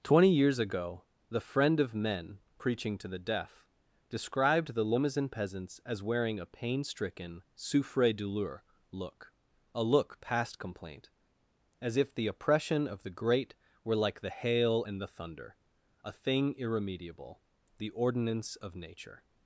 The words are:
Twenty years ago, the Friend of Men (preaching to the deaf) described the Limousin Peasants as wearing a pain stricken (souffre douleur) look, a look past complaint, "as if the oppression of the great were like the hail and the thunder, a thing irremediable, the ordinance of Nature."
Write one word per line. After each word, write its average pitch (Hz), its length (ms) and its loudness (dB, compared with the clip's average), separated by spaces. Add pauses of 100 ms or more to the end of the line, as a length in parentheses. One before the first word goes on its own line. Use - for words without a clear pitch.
Twenty 180 300 8
years 139 240 6
ago, 92 480 -4 (240)
the 113 120 -2
Friend 151 380 4
of 127 140 2
Men 98 460 -4 (180)
(preaching 113 400 -2
to - 100 -10
the 92 120 -6
deaf) 90 500 -6 (400)
described 139 640 0
the 113 100 0
Limousin 135 460 2
Peasants 95 560 -6
as 113 160 -6
wearing 113 380 -2
a 87 80 -10
pain 131 360 -4
stricken 87 600 -8 (120)
(souffre 131 560 2
douleur) 101 500 -4 (300)
look, - 440 -12 (400)
a 117 80 -2
look 123 360 2
past - 380 -2
complaint, 87 540 -12 (680)
"as 120 180 -2
if 139 180 2
the 113 100 -2
oppression 147 600 2
of 98 160 -10
the 98 80 -10
great 117 420 0 (300)
were 110 120 0
like 107 260 0
the 98 100 -6
hail 117 520 2
and 101 200 -6
the 98 60 -6
thunder, 73 500 -12 (460)
a - 100 -8
thing 135 400 0
irremediable, 95 880 -6 (380)
the 107 100 -6
ordinance 117 680 -2
of 92 200 -12
Nature." 87 480 -16 (220)